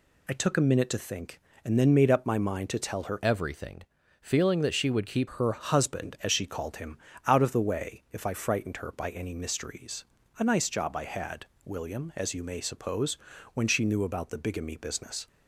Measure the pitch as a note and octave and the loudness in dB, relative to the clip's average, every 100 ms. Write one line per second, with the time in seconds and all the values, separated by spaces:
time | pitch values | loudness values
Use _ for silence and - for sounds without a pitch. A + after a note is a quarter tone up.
0 | _ _ - C3+ F3+ E3+ C#3+ B2+ B2+ A2 | _ _ -10 -2 0 4 4 4 4 -2
1 | - F#2 F2 - _ - A2+ A2+ C3+ C#3+ | -4 -10 -10 -16 _ -14 0 6 8 8
2 | C3+ B2+ A2+ A2 G2+ F#2+ F#2+ A2+ - G2 | 8 6 4 0 0 -2 -4 -4 -4 -6
3 | F2+ G2+ A2 G#2 D#2+ - G#1 G1+ - _ | -4 0 0 0 -2 -6 -12 -12 -20 _
4 | _ _ - C#3 F#3 F3+ D3 - C#3 A#2+ | _ _ 2 4 4 4 2 0 2 0
5 | G#2 B2+ B2 - A#2+ G#2+ - D3 B2 F2 | 0 -2 -2 0 0 0 2 4 4 -2
6 | E2+ - G2+ - F#2+ - - - D#2 D#2 | -8 -4 2 2 0 -6 -6 -6 -12 -12
7 | - - - C3 C3+ A#2+ G#2 E2+ - - | -20 -6 4 4 6 2 2 -2 -4 -12
8 | _ - G2+ F#2 - G2+ F#2 F#2 E2+ - | _ -6 -6 -4 -2 -2 -2 -10 -10 -6
9 | F2 F2+ F2+ E2+ F2+ - - - - - | -8 -6 -8 -6 -6 -6 -8 -14 -12 -12
10 | - _ _ - A3+ G#3 - - D#2+ D2+ | -14 _ _ -2 2 2 0 -2 -2 -4
11 | - G2 D#2+ D#2+ - _ - F#2+ E2 A2 | -6 -6 -8 -10 -14 _ -10 -8 -6 -6
12 | D#3+ - F#2+ F#2 F2 F2 - - - F#2 | -8 -6 -4 -4 -6 -6 -8 -8 -6 -2
13 | D3 - - - - - A2+ A#2 A2 G#2 | -2 -4 -14 -20 -8 -2 2 2 2 2
14 | F#2+ F2+ E2 D#2 G#2 F#2 D#2+ D#2+ D#2+ - | 0 -2 -6 -4 -4 -4 -6 -8 -8 -8
15 | - - - _ | -8 -12 -12 _